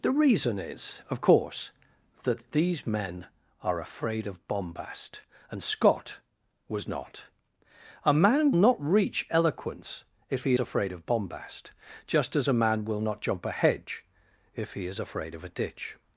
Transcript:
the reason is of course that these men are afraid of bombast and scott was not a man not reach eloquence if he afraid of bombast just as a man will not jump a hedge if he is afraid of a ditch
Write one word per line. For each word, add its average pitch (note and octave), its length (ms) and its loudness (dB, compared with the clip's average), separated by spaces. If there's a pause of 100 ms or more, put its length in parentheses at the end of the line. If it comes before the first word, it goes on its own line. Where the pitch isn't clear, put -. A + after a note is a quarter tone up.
the B3 100 2
reason A#3+ 460 4
is D#2+ 440 -10 (100)
of C3 100 -4
course G2 500 4 (520)
that - 300 -2
these E3 340 0
men G2 400 -4 (340)
are F2+ 180 0
afraid A2 460 -6
of F#2+ 220 -10
bombast F2+ 760 -8 (300)
and B2 100 -8
scott - 560 0 (500)
was G#2 200 -4
not - 400 -8 (760)
a D3 100 4
man B3 400 4
not G#3 280 4
reach D#3+ 480 0
eloquence D3 760 -2 (240)
if B2+ 160 -4
he C3 140 4
afraid G#2 340 -2
of F2 140 -12
bombast G2+ 640 -4 (340)
just - 300 0
as C#3+ 120 2
a C#3 60 2
man A2 320 2
will G#2+ 160 -2
not G#2+ 220 -2
jump G2+ 240 -2
a G2+ 40 -2
hedge - 540 0 (500)
if G#2+ 200 -8
he G2 100 -4
is F#2+ 140 -6
afraid E2 340 -6
of E2 100 -10
a F#2 60 -10
ditch - 480 -6 (200)